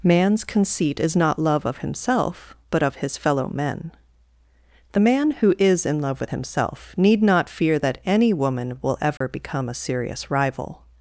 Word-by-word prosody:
Man's 185 Hz, +4 st, +4 dB
conceit 195 Hz, -8 st, +1 dB
is 160 Hz, +2 st, 0 dB
not 160 Hz, -3 st, +2 dB
love 150 Hz, -2 st, +1 dB
of -, -, -4 dB
himself 245 Hz, -8 st, -3 dB, 0.2 s
but 165 Hz, -, +1 dB
of 140 Hz, -2 st, +1 dB
his 140 Hz, -1 st, -5 dB
fellow 140 Hz, -4 st, -1 dB
men. 165 Hz, +4 st, -5 dB, 1.0 s
The -, -, +2 dB
man 260 Hz, +8 st, +4 dB
who 215 Hz, -9 st, +3 dB
is 190 Hz, -2 st, +4 dB
in 145 Hz, +2 st, -1 dB
love 135 Hz, -2 st, -4 dB
with -, -, -7 dB
himself -, -, -5 dB
need 210 Hz, +4 st, +5 dB
not 185 Hz, -5 st, +4 dB
fear 160 Hz, -2 st, +1 dB
that 135 Hz, -3 st, -2 dB
any 215 Hz, +4 st, +4 dB
woman 130 Hz, -5 st, -3 dB
will 135 Hz, -, -1 dB
ever 150 Hz, -3 st, -1 dB
become 135 Hz, -1 st, -6 dB
a 120 Hz, -, -8 dB
serious 125 Hz, -2 st, -5 dB
rival. 140 Hz, -, -3 dB
160 Hz, 175 wpm, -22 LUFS, 140-195 Hz, 1.0 s, need